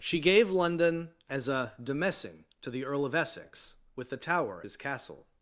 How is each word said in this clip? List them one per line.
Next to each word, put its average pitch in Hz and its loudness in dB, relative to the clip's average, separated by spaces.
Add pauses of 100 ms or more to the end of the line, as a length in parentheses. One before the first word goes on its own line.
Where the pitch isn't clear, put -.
She 175 0
gave 190 6
London 170 2 (180)
as 135 -2
'a 131 -2
demesne' 131 -2 (160)
to 127 -8
the 131 -4
Earl 143 0
of 123 -4
Essex, - -4 (200)
with 127 -10
the 131 -6
Tower 127 -2
his - -8
castle. 120 -10 (140)